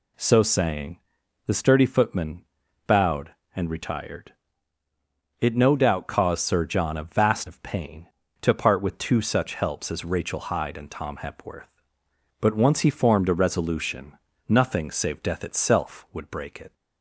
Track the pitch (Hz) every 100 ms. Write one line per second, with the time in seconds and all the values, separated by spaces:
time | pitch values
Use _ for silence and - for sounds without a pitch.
0 | _ _ - 113 104 - 82 73 71 85
1 | _ _ _ _ - 104 - 131 127 -
2 | 113 95 78 87 _ _ _ _ - 104
3 | 90 73 73 _ _ - 85 80 - 76
4 | - 80 - _ _ _ _ _ _ _
5 | _ _ _ _ 123 117 127 143 127 92
6 | - - 92 85 - 90 82 98 80 80
7 | 80 - 107 107 - - - 95 76 78
8 | 82 _ _ _ - 113 113 98 98 -
9 | - 120 - 95 80 - 82 71 - 82
10 | 85 90 85 78 - 85 76 76 73 -
11 | 76 71 76 - - 80 - _ _ _
12 | _ _ _ _ 107 107 127 165 151 -
13 | 120 104 92 87 90 - 82 80 - 64
14 | 71 _ _ _ - 113 127 90 76 -
15 | 82 73 92 80 - - - 107 - -
16 | _ - 76 78 71 - - _ _ _